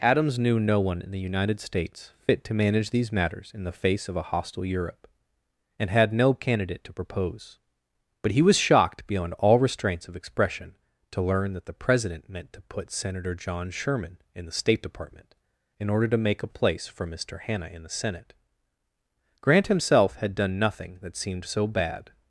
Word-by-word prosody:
Adams 150 -5 +4
knew 120 -1 +3
no 105 -1 +3
one 95 -3 0
in 95 +2 -12
the 95 - -6
United 95 +3 -1
States - - -6
fit - - +1
to 110 - -5
manage 105 0 +2
these 120 -1 0
matters 95 -1 -2
in 100 -4 -10
the 90 - -5
face 95 +3 -1
of 95 - -7
a 90 - -5
hostile 90 - -4
Europe, 90 -3 -5 0.7
and 105 -4 -3
had 110 0 +6
no 125 +4 +5
candidate 105 -9 -2
to - - -16
propose; - - -6 0.6
but - - +1
he 140 - +5
was 195 +3 +8
shocked - - +5
beyond 85 -4 -3
all 110 +7 +6
restraints 105 -9 0
of 90 - -15
expression 90 - -3 0.4
to - - -3
learn 95 +1 0
that 90 - -11
the - - -10
President 110 - 0
meant - - -13
to - - -19
put - - -10
Senator 95 -2 -4
John 90 0 -7
Sherman 95 -3 -4 0.2
in 90 -1 -12
the 80 - -6
State 110 0 +3
Department - - -14 0.4
in 105 - -5
order 110 +3 +2
to 120 +1 +3
make 105 -2 0
a - - -5
place - - -1
for - - -8
Mister 80 -1 -9
Hanna 105 -7 -5
in 85 0 -16
the 80 - -18
Senate. - - -5 1.1
Grant 195 +1 +6
himself 175 - +5
had 105 -2 -4
done 95 -1 -1
nothing 95 -4 -2
that 90 -2 -13
seemed 90 -3 -5
so 105 +4 -1
bad 110 - -3
100 Hz, 190 wpm, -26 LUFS, 90-110 Hz, 1.1 s, was